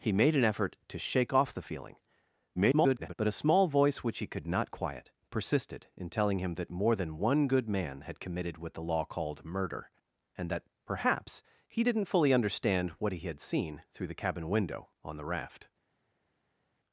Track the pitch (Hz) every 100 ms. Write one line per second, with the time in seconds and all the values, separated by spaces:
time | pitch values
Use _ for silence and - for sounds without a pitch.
0 | 110 98 135 156 113 104 98 - - 85
1 | - 131 123 135 139 - - 73 52 50
2 | _ _ _ _ _ 90 104 143 143 131
3 | - - 107 - 151 180 185 139 143 -
4 | 117 - 104 101 78 95 - - 82 67
5 | - _ _ 113 - 143 - 69 - -
6 | 90 - 104 98 90 85 87 90 107 104
7 | 85 78 107 147 139 131 110 98 78 69
8 | 76 80 92 87 85 80 82 - 82 82
9 | 78 - 78 73 76 92 92 55 - _
10 | _ _ _ - 85 85 _ _ - 190
11 | 254 170 - - _ _ _ - 233 220
12 | 196 180 147 127 107 - 113 92 90 -
13 | 107 90 87 73 - 165 82 76 - -
14 | 82 82 98 85 80 107 87 55 - _
15 | 78 76 76 87 64 - - _ _ _
16 | _ _ _ _ _ _ _ _ _